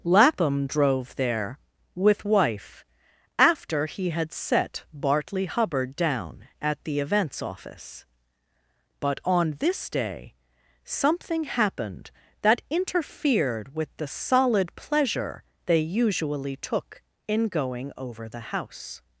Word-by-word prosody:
Lapham 175 Hz, -, +6 dB
drove 135 Hz, -3 st, +1 dB
there 120 Hz, -1 st, -2 dB, 0.3 s
with 205 Hz, +3 st, +3 dB
wife 185 Hz, -, +1 dB, 0.5 s
after 150 Hz, -2 st, +5 dB
he 180 Hz, +3 st, -3 dB
had 165 Hz, -1 st, -3 dB
set -, -, 0 dB
Bartley 150 Hz, +6 st, 0 dB
Hubbard 140 Hz, -, -1 dB
down 130 Hz, -, -2 dB
at 150 Hz, 0 st, -2 dB
the 145 Hz, -2 st, -1 dB
Events 155 Hz, +2 st, 0 dB
office, -, -, -10 dB, 0.9 s
but 140 Hz, -1 st, -1 dB
on 175 Hz, -5 st, +2 dB
this 360 Hz, +4 st, -1 dB
day -, -, -4 dB, 0.5 s
something 325 Hz, +2 st, 0 dB
happened 195 Hz, -, -2 dB, 0.3 s
that 220 Hz, +3 st, +5 dB
interfered 255 Hz, -, 0 dB
with 160 Hz, -1 st, -4 dB
the 155 Hz, -, -4 dB
solid 230 Hz, -, +2 dB
pleasure 295 Hz, -5 st, -1 dB, 0.2 s
they 170 Hz, -2 st, +5 dB
usually 155 Hz, -, 0 dB
took -, -, -5 dB, 0.2 s
in 220 Hz, +2 st, +2 dB
going 135 Hz, -, -3 dB
over 120 Hz, -4 st, -9 dB
the 120 Hz, +1 st, -10 dB
house. 115 Hz, -, -7 dB
160 Hz, 115 wpm, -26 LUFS, 135-210 Hz, 0.9 s, Lapham